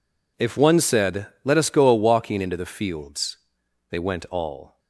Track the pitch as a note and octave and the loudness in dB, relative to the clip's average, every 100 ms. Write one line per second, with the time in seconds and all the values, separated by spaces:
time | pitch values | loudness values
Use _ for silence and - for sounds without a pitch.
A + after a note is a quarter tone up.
0 | _ _ _ _ A#2 - D3+ E3 - A2+ | _ _ _ _ -4 2 4 4 2 0
1 | F#2+ F#2+ G2 _ C3 D3+ D3 D#3 C3+ A2+ | 0 -4 -12 _ 0 0 2 4 4 4
2 | A2 A#2 - G#2 F#2 F2 F2+ - G2+ D#2 | 4 2 0 -6 -4 -6 -8 -6 -6 -6
3 | C#2+ D2 - - _ _ _ _ _ F2 | -12 -10 -10 -10 _ _ _ _ _ -6
4 | F#2 F2+ - F2+ D#2+ C#2 - _ | -4 -6 -6 -6 -6 -10 -20 _